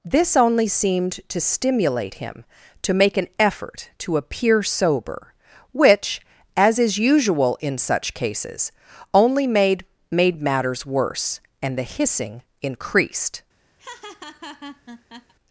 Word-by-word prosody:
This 315 - +2
only 230 -3 +4
seemed 185 -3 -1
to 180 - -5
stimulate 165 - 0
him - - -12 0.4
to 190 - 0
make 200 +2 +3
an 185 -2 0
effort 210 -2 -1
to 165 -3 -2
appear 220 +9 +1
sober, - - -2 0.4
which, 205 -10 +4 0.4
as 215 +5 +5
is 225 -4 +2
usual 210 - +3
in 140 -3 -4
such - - -2
cases, - - -4 0.4
only 250 +8 +5
made 195 -5 +2 0.2
made 175 -1 +1
matters 130 -3 -2
worse, 135 -1 -2 0.2
and 130 -2 -5
the 130 - -2
hissing 120 - -3 0.2
increased. 135 -4 -2
190 Hz, 110 wpm, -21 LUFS, 140-225 Hz, 0.4 s, as